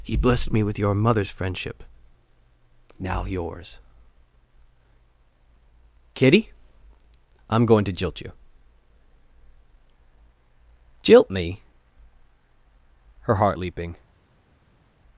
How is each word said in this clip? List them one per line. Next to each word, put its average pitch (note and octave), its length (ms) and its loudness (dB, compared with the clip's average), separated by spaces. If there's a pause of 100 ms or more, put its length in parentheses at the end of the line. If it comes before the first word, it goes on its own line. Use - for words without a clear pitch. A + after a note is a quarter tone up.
He A2+ 120 -6
blessed B2 360 2
me G#2+ 120 2
with G#2 160 -4
your G2+ 160 0
mother's G#2+ 360 0
friendship, - 520 -10 (1160)
now F#2 260 -6
yours. F2 540 -8 (2250)
Kitty, D#3 380 0 (1000)
I'm A#2 180 0
going G#2+ 180 4
to G2 60 -6
jilt E2+ 280 -8
you." - 120 -16 (2750)
"Jilt A#3+ 260 8
me?" F#2 320 -4 (1600)
her A#2 140 0
heart G2 240 2
leaping. F2 400 -8 (1200)